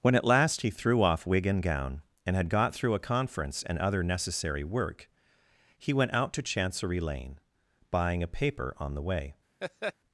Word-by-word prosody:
When 125 0 +6
at 125 - +4
last 130 +6 +6
he 115 - 0
threw 115 +1 +3
off 85 -1 +3
wig 95 +1 +3
and 100 -1 +2
gown, 70 -5 -2 0.2
and 90 - +1
had 95 -3 0
got 105 +4 +3
through 115 -4 +1
a - - -1
conference 120 - -2
and 90 - -4
other 95 +1 +1
necessary 85 -4 -1
work, 115 +12 -4 0.7
he 145 - -1
went 130 -2 +3
out 125 +3 +1
to 150 - -2
Chancery 95 -5 -1
Lane, 70 -4 -7 0.5
buying 85 -1 +1
a - - -3
paper 85 - -3
on 70 -1 -6
the 70 - -6
way. 75 -5 -4
90 Hz, 185 wpm, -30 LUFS, 80-115 Hz, 0.7 s, When